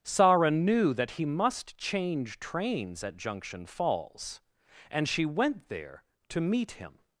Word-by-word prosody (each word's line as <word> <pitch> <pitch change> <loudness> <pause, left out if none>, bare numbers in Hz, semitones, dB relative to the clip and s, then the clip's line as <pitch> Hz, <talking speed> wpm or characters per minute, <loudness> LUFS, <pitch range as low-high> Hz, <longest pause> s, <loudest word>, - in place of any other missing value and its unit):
Sara 185 -5 +7
knew 180 - +4
that 125 -2 -1
he 165 - -3
must 195 - -1
change 165 - -3
trains 165 - -4
at 100 -3 -7
Junction 95 -2 -8
Falls - - -4 0.5
and 150 0 0
she 165 +3 +2
went 235 - -1
there - - -10 0.3
to 170 - -2
meet 225 +7 0
him. - - -15
165 Hz, 140 wpm, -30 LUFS, 125-200 Hz, 0.5 s, Sara